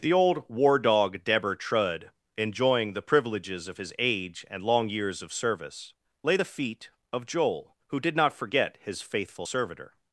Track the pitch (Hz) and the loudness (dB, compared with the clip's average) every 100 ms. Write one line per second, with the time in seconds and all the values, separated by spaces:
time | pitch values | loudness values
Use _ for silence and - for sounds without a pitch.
0 | 151 185 185 156 - 113 139 139 117 107 | 2 4 4 2 -6 2 4 6 6 4
1 | 98 92 110 110 98 95 - 113 95 82 | 4 0 0 2 0 -4 0 2 2 -2
2 | - _ _ - 110 101 127 123 107 98 | -10 _ _ -4 -4 2 4 4 0 -4
3 | - 151 120 107 90 92 85 90 92 - | 2 2 2 -6 -6 -8 -8 -10 -10 -4
4 | 123 104 90 85 - 98 101 117 113 107 | -2 -2 -6 -12 -12 -6 2 2 2 -2
5 | 101 87 85 - 120 98 73 - - _ | -4 -6 -10 -4 -2 -2 -8 -14 -18 _
6 | _ _ 143 185 180 - 127 113 - _ | _ _ 0 0 -2 -4 -6 -6 -16 _
7 | _ 123 120 165 143 80 - _ _ 139 | _ -8 -4 0 0 -2 -10 _ _ -4
8 | 165 156 151 - 110 131 98 _ - 92 | -2 2 0 0 -2 0 0 _ -12 -10
9 | - 110 92 - 87 127 107 85 - _ | -6 -6 -6 -10 -6 -4 -4 -8 -18 _
10 | _ | _